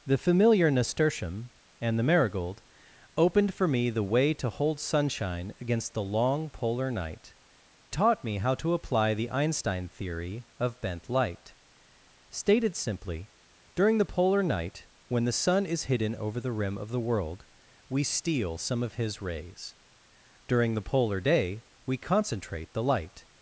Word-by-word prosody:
The 135 -1 +3
familiar 180 - +6
nasturtium 125 - 0 0.3
and 115 -1 0
the - - +2
marigold 105 - +2 0.5
opened 190 +4 +4
for 185 - +1
me 120 -5 +1
the 110 -1 -1
way 125 +9 +3
to 135 -5 -3
hold 145 +6 -1
sunshine 105 - -1
against 115 -1 -2
the 110 - -2
long 125 +10 0
polar 130 0 -2
night, 95 -10 -7 0.5
taught 215 - +2
me 105 -3 -3
how 125 +7 +1
to 165 +4 -1
apply 110 -10 +1
the 115 +2 -3
Einstein 130 - -1
theory 90 +5 -8 0.2
of 125 0 -2
bent 85 +2 -6
light. 125 -9 -1 0.8
Stated 215 -2 +2
simply, 95 -3 -5 0.4
during 215 +5 +4
the 205 - +4
polar 190 +2 +3
night, 95 - -3 0.2
when 120 -1 +1
the 120 - +1
sun 185 - +3
is 170 -2 -2
hidden 115 -4 0
over 105 +2 -4
the 125 0 -4
rim 100 -3 -3
of 105 +2 -9
the 125 0 -1
world, 105 -8 -2 0.5
we 135 +2 +1
steal 120 - 0
some 120 +7 -1
of 115 - -6
his 110 -3 -4
rays; 85 -6 -9 0.7
during 120 -2 +2
the 110 - -2
polar 110 -4 +1
day 95 +4 +1 0.2
we 130 -1 -2
concentrate 115 - -2
the 110 - -2
light." 125 - -1
120 Hz, 155 wpm, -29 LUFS, 105-150 Hz, 0.8 s, familiar